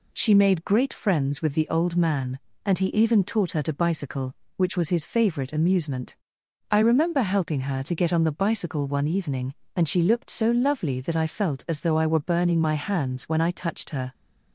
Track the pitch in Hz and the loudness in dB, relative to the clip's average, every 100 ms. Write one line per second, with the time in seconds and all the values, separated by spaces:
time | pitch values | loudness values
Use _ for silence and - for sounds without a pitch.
0 | _ - - 202 202 175 - 208 277 - | _ -4 4 6 6 2 2 0 0 -2
1 | 214 165 139 143 156 143 156 165 175 170 | 0 0 0 0 -2 -2 0 0 0 2
2 | 165 143 127 135 _ - - 185 190 214 | 0 0 -4 -8 _ -8 -2 0 0 2
3 | 220 226 185 226 185 156 151 147 170 165 | 2 2 2 -2 0 -2 -2 0 0 0
4 | 147 139 131 - - - 185 - 160 170 | -4 -4 -6 -8 -20 -4 -2 0 0 -2
5 | - 233 220 151 131 151 170 185 147 127 | 0 0 0 0 -4 0 2 2 0 -4
6 | 113 - _ _ _ _ _ 214 226 247 | -6 -14 _ _ _ _ _ 2 4 2
7 | 339 311 190 196 175 143 135 135 131 165 | 2 0 0 0 0 -2 -2 -4 -4 0
8 | 170 170 160 151 202 226 - 156 139 143 | 2 2 0 0 0 0 -2 -2 -2 0
9 | 147 185 160 131 127 - - - 160 180 | 0 -2 -2 -4 -4 -8 -8 -2 0 2
10 | 170 233 - - 220 240 269 285 151 127 | 2 0 -2 -2 0 2 0 0 -2 -2
11 | 131 160 160 - 190 135 - 156 170 160 | -2 -2 -2 0 -2 -2 -4 -2 0 0
12 | 160 160 - 170 175 165 160 151 - 190 | 2 0 0 0 2 2 2 0 -2 -2
13 | 131 127 - 156 165 - 175 - - 139 | -2 -4 -2 0 0 -2 -6 -6 -6 -6
14 | 127 _ _ _ _ | -6 _ _ _ _